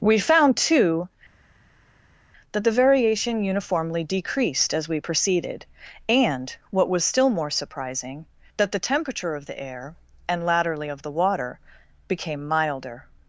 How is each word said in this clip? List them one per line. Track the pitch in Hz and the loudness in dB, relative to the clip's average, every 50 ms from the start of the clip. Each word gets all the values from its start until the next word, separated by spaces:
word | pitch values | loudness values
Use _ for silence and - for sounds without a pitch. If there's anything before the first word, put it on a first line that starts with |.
| - | 4
We | 208 220 | 4 4
found, | 214 - - 320 330 302 277 254 | 4 4 4 6 6 6 4 4
too, | - - - 330 294 202 170 165 165 180 - _ _ - - _ _ _ _ _ _ _ _ _ _ _ _ _ _ _ _ _ _ _ _ _ - _ _ | 2 2 2 4 4 4 4 2 -2 -4 -8 _ _ -20 -20 _ _ _ _ _ _ _ _ _ _ _ _ _ _ _ _ _ _ _ _ _ -20 _ _
that | - 208 208 | -6 0 0
the | 233 220 240 | 2 4 6
variation | 254 269 277 269 240 220 220 208 - 240 233 220 | 6 6 6 6 4 2 2 0 -2 -2 -2 -2
uniformly | 202 190 190 202 - - 190 160 165 165 165 170 165 | 0 0 0 -2 -2 0 -2 -2 0 -2 -2 -4 -2
decreased | 156 190 190 - - - 269 254 170 131 - - - - | -2 -2 -4 -4 -2 -2 0 0 0 0 -2 -2 0 0
as | 160 156 160 | -4 -2 -2
we | 165 151 | -4 -4
proceeded, | - - 160 - - 196 180 175 135 - - - - _ - - - - - - - - | -4 -4 -2 -2 0 2 0 0 0 -4 -10 -10 -14 _ -20 -20 -20 -20 -20 -10 -2 0
and, | 233 262 254 175 135 127 127 131 - - _ _ | 2 4 4 2 0 -2 -6 -10 -12 -16 _ _
what | - 190 175 - | 2 2 2 2
was | 185 175 - | 2 0 0
still | - - 254 262 269 | 0 2 2 2 4
more | 220 170 151 147 | 2 0 -2 -2
surprising, | - - 147 - - 143 135 127 131 - - 127 135 151 160 _ _ _ - - _ | -4 -6 -6 -6 -10 -8 -8 -6 -6 -8 -8 -10 -12 -14 -16 _ _ _ -20 -14 _
that | - 208 196 | -2 -2 0
the | - 190 | 0 -6
temperature | - - 262 302 311 277 - - - 170 156 | -2 -2 -2 -2 -2 -4 -8 -6 -4 -4 -4
of | 147 143 | -6 -8
the | - - | -10 -12
air, | - 139 135 127 123 127 147 165 - _ _ - - - | -10 -10 -10 -10 -10 -12 -14 -14 -18 _ _ -20 -12 -4
and | - 180 170 170 | -4 -2 0 2
latterly | 175 170 170 170 170 160 147 151 147 | 2 2 2 2 0 -2 -4 -4 -6
of | 143 135 | -8 -8
the | - 151 | -8 -6
water, | 143 160 180 196 202 160 127 123 - - - - - - _ _ _ _ _ _ | 0 2 2 2 2 0 -4 -6 -8 -12 -20 -20 -20 -20 _ _ _ _ _ _
became | 180 - - 165 151 143 143 147 | -6 -4 -4 -8 -6 -6 -4 0
milder. | 160 156 156 151 139 135 127 127 117 135 - - - - _ | 0 0 2 0 -2 -4 -8 -12 -14 -14 -18 -20 -20 -20 _